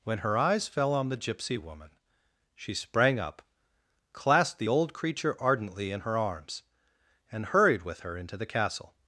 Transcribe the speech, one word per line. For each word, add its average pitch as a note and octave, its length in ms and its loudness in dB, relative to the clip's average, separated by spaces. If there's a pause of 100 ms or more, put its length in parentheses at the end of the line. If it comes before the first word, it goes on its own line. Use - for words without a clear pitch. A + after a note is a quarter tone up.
When A2+ 160 -2
her G#2+ 180 0
eyes F3+ 300 2
fell C#3+ 260 0
on C3+ 160 0
the B2 140 -6
gypsy A#2+ 360 -4
woman, D#2 320 -14 (640)
she - 180 -10
sprang B2 460 4
up, D#2 240 -6 (680)
clasped D3 440 4
the A2 120 -2
old D3+ 260 2
creature D#3 480 -4
ardently G2+ 500 0
in G2+ 100 -6
her A2+ 160 -2
arms, F2+ 460 -4 (680)
and A2 180 -6
hurried F3 360 4
with E2+ 180 -8
her F2 140 -8
into F2+ 220 -10
the G#2+ 100 -6
castle. - 480 -2 (120)